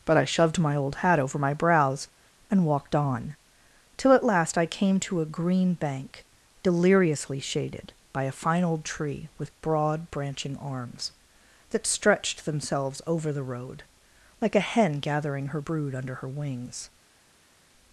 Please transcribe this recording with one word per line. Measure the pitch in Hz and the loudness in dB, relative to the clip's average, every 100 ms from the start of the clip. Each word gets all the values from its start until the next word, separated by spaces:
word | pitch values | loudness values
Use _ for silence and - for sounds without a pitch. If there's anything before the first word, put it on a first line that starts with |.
But | - 156 | 4 4
I | |
shoved | 127 - 165 160 | 4 2 2 4
my | 156 | 0
old | 143 139 | 0 -2
hat | 143 185 165 | 0 2 4
over | 135 151 | 2 -2
my | 139 | -2
brows, | 147 170 165 139 139 - _ _ _ _ | 0 4 4 4 0 -10 _ _ _ _
and | 190 | 2
walked | 160 143 - | 4 0 0
on; | 151 143 120 151 - _ _ _ _ _ - | 0 0 -2 -6 -12 _ _ _ _ _ 0
till | 262 | 6
at | 277 | 6
last | 247 185 160 - | 6 2 2 0
I | |
came | 165 - 196 190 | -2 0 2 2
to | - 180 | 0 -4
a | 156 | -4
green | 156 170 185 180 | -2 0 2 2
bank, | 170 151 135 139 - - _ _ _ | 0 -4 -4 -10 -18 -20 _ _ _
deliriously | 185 175 180 196 175 147 - 139 | 0 4 6 6 4 0 -4 -8
shaded | - 151 131 - - - _ | -4 -4 -4 -8 -16 -20 _
by | 135 | -6
a | 135 | -6
fine | - 165 170 | -2 0 2
old | 175 160 | 2 -2
tree | 151 - 151 - 156 - | -6 -6 -6 -6 -12 -12
with | 147 _ | -12 _
broad | 156 156 151 156 165 | -2 2 2 -2 -6
branching | 147 143 135 143 139 | -6 -6 -8 -8 -8
arms, | 139 131 120 - - _ _ _ _ _ _ | -8 -8 -10 -10 -12 _ _ _ _ _ _
that | 214 | -4
stretched | - - 208 196 - - | -2 2 4 4 0 -6
themselves | - 151 - 143 135 139 | -6 -6 -4 -2 -4 -6
over | - 165 156 | -4 -2 -2
the | 143 | -4
road, | 131 123 131 147 - _ _ _ _ _ | -6 -8 -10 -14 -20 _ _ _ _ _
like | 220 | 2
a | 208 | 2
hen | - 233 196 143 | 2 2 4 2
gathering | 147 147 147 139 139 | -2 -2 -2 -4 -4
her | 151 | -6
brood | 139 160 143 | -4 -4 -4
under | 131 131 | -6 -8
her | 127 131 | -8 -10
wings. | 139 147 127 123 - - _ _ _ _ _ _ _ _ _ _ | -8 -6 -6 -10 -14 -16 _ _ _ _ _ _ _ _ _ _